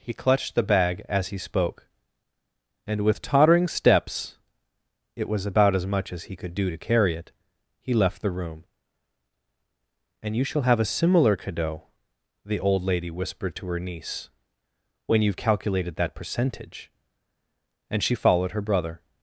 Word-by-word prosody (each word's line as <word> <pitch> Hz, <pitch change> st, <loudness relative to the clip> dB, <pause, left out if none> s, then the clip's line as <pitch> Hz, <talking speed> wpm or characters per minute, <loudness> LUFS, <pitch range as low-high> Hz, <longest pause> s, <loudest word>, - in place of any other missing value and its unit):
He 120 Hz, -, -7 dB
clutched 130 Hz, +1 st, +1 dB
the 120 Hz, -, +3 dB
bag 90 Hz, -3 st, +2 dB
as 100 Hz, -2 st, -1 dB
he 100 Hz, 0 st, -7 dB
spoke, 95 Hz, -, -3 dB, 1.0 s
and 105 Hz, 0 st, -2 dB
with 105 Hz, +1 st, +1 dB
tottering 165 Hz, +5 st, +5 dB
steps -, -, +2 dB, 0.8 s
(it -, -, -5 dB
was 105 Hz, -2 st, -2 dB
about 100 Hz, -1 st, +4 dB
as 95 Hz, -1 st, -1 dB
much 100 Hz, 0 st, -3 dB
as 85 Hz, -1 st, -8 dB
he 95 Hz, -, -10 dB
could 90 Hz, -1 st, -10 dB
do 95 Hz, -2 st, -1 dB
to 80 Hz, -, -11 dB
carry 110 Hz, -7 st, +4 dB
it) 85 Hz, +1 st, -11 dB, 0.5 s
he 125 Hz, -, -3 dB
left 100 Hz, -6 st, +1 dB
the 100 Hz, -, 0 dB
room. 85 Hz, -3 st, -8 dB, 1.5 s
"And 105 Hz, 0 st, -5 dB
you 125 Hz, -, +1 dB
shall 140 Hz, +1 st, -2 dB
have 125 Hz, -3 st, +4 dB
a 105 Hz, -4 st, 0 dB
similar 165 Hz, -, +5 dB
cadeau," 80 Hz, -4 st, -5 dB, 0.6 s
the 105 Hz, 0 st, -3 dB
old 95 Hz, -1 st, +1 dB
lady 90 Hz, -2 st, -1 dB
whispered 90 Hz, 0 st, -6 dB
to 95 Hz, -, -8 dB
her 85 Hz, -1 st, -3 dB
niece, 90 Hz, -3 st, -7 dB, 0.8 s
"when 110 Hz, -1 st, +4 dB
you've 105 Hz, -2 st, +2 dB
calculated 95 Hz, -6 st, -1 dB
that -, -, -2 dB
percentage!" 125 Hz, 0 st, -6 dB, 1.0 s
And 105 Hz, -, -1 dB
she 125 Hz, -, +2 dB
followed 90 Hz, -4 st, +2 dB
her 105 Hz, -1 st, -3 dB
brother. 90 Hz, -6 st, -2 dB
100 Hz, 160 wpm, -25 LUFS, 90-110 Hz, 1.5 s, tottering